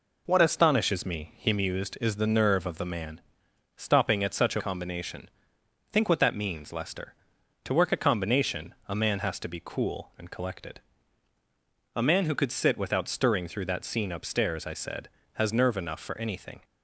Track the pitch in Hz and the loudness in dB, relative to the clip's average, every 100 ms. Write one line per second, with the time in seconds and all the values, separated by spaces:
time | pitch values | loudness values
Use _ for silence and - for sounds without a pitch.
0 | _ _ - 180 160 - 165 139 - 95 | _ _ 2 6 6 6 6 6 2 -2
1 | 92 85 80 - 113 104 98 92 98 - | -2 -6 -8 -4 0 2 0 0 -4 -2
2 | 113 104 110 110 107 95 90 80 90 85 | -2 0 2 4 4 4 0 -4 -4 -4
3 | 80 80 _ _ _ _ _ - - 143 | -6 -10 _ _ _ _ _ -18 2 4
4 | - 104 98 - 120 107 98 92 87 87 | 4 2 2 2 0 2 -2 -4 -4 -6
5 | - 71 - _ _ _ _ _ _ 214 | -6 -10 -16 _ _ _ _ _ _ 0
6 | 220 170 127 104 101 82 - 82 80 - | 2 4 4 2 -4 -4 -6 -8 -6 -10
7 | - _ _ _ _ _ - 139 175 151 | -12 _ _ _ _ _ 0 2 2 4
8 | 147 113 95 131 131 78 80 - - 104 | 4 2 2 2 2 -4 -10 -14 -4 0
9 | 110 101 98 - 87 85 - - 104 82 | 0 0 -2 -4 -8 -8 -6 -2 -2 -2
10 | - - - - 92 - - - _ _ | -10 -16 -14 -6 -6 -6 -14 -16 _ _
11 | _ _ _ _ _ _ _ _ _ 120 | _ _ _ _ _ _ _ _ _ -2
12 | 123 185 160 143 127 - 143 117 95 98 | 2 2 0 -2 -2 0 0 0 0 -2
13 | - - 127 101 87 - 92 90 - 120 | -2 0 2 2 -2 -6 -4 -4 -4 -4
14 | 101 85 - - 101 80 78 80 - 78 | -2 -6 -4 -2 0 -2 -6 -8 -8 -8
15 | - _ _ - 110 113 127 101 85 80 | -10 _ _ -2 0 2 2 2 -4 -8
16 | - - 113 95 - - _ _ | -8 -6 -4 -6 -10 -16 _ _